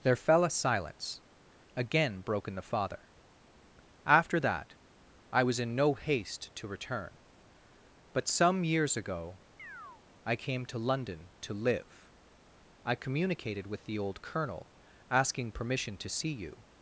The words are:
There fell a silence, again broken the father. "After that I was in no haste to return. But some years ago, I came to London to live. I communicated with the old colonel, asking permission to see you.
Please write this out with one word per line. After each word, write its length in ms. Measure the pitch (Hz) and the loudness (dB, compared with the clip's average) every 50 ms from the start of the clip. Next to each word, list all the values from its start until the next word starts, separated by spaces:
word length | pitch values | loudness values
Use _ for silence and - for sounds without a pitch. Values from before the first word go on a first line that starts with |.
| - | 6
There 120 | 131 123 | 4 2
fell 280 | - - - 160 170 175 | 4 6 6 6 6 6
a 60 | 160 | 4
silence, 720 | - - - 131 117 101 82 - - - - - - - - - - - - - - - - - - | 0 0 2 2 2 2 0 -4 -10 -10 -10 -10 -10 -12 -16 -20 -20 -20 -20 -20 -20 -20 -20 -8 -4
again 460 | 127 123 110 - 160 156 131 101 92 | -4 -2 2 2 2 2 2 -2 -6
broken 340 | 95 - 107 101 - 107 98 | -2 -2 -2 -2 -2 -4 -8
the 80 | 95 - | -8 -6
father. 460 | - - 107 98 92 - - - - - - - - - - - - - - - - - - - - - - - | -2 0 0 0 -2 -4 -10 -14 -20 -20 -20 -20 -20 -20 -20 -20 -20 -20 -20 -20 -20 -20 -20 -20 -20 -20 -8 4
"After 360 | - 147 165 170 - - 165 | 6 6 6 6 4 0 2
that 340 | 135 117 95 73 - - - - - - - - - - - - - - | 2 2 0 0 -6 -12 -20 -20 -20 -20 -20 -20 -20 -20 -20 -20 -14 2
I 120 | - 123 127 | 4 4 4
was 160 | 127 120 123 | 4 2 2
in 160 | 120 117 117 | 0 -2 2
no 180 | 127 143 151 139 | 2 4 2 2
haste 600 | - - 156 147 120 95 - - - - - - | 0 0 0 0 0 0 -6 -10 -12 -12 -14 -12
to 120 | - - | -12 -8
return. 520 | 101 98 - - - 127 110 90 - - - - - - - - - - - - - - - - - - - - - | -8 -8 -10 -6 -6 -6 -6 -6 -10 -14 -20 -20 -20 -20 -20 -20 -20 -20 -20 -20 -20 -20 -20 -20 -20 -20 -20 -20 -2
But 160 | - - - | -2 -2 0
some 360 | - - - 175 175 185 190 175 | 0 4 6 6 6 6 4 2
years 340 | 160 160 160 156 135 - | 2 4 4 4 2 0
ago, 440 | 113 98 - 92 85 82 85 92 92 - - - - - - - - 1077 - 988 - - - - - - | -2 -2 -4 -6 -6 -6 -8 -12 -14 -20 -20 -20 -18 -18 -16 -16 -16 -16 -16 -18 -20 -20 -20 -20 -10 -4
I 120 | 110 120 | -4 -4
came 280 | - - 143 131 127 123 | -2 -2 -4 -4 -4 -4
to 120 | - - 117 | -6 -6 -4
London 540 | 110 123 131 135 127 101 87 80 85 87 - - | 0 0 0 0 -2 -6 -8 -10 -12 -20 -18 -16
to 120 | - - | -10 -8
live. 600 | 107 101 113 123 113 - - - - - - - - - - - - - - - - - - - - - - | -6 0 2 2 2 2 -2 -10 -20 -20 -20 -20 -20 -20 -20 -20 -20 -20 -20 -20 -20 -20 -20 -20 -20 -10 -4
I 100 | 117 123 | -4 -4
communicated 720 | - - 135 131 147 180 190 175 - - 113 104 98 92 | -2 -2 -4 -2 0 0 -2 -2 -4 -4 -6 -6 -6 -6
with 180 | 101 104 - - | -8 -8 -8 -6
the 140 | - 110 104 | -6 -4 -4
old 220 | 101 98 95 - | -4 -4 -6 -8
colonel, 520 | - - - 160 156 127 90 - - - - - - - - - - - | -12 -8 -6 -4 -4 -4 -6 -10 -12 -16 -20 -20 -20 -20 -20 -20 -6 0
asking 400 | 123 127 135 - - 131 123 113 | 2 2 2 2 -2 -4 -6 -6
permission 460 | - - 117 117 131 127 - 120 101 | -6 -6 -2 -2 -2 -2 -2 -6 -8
to 120 | - - 101 | -10 -8 -6
see 240 | - - - 160 | -6 -4 -4 -4
you. 300 | 147 117 90 78 - - - - - - | -6 -6 -8 -10 -12 -16 -20 -20 -20 -20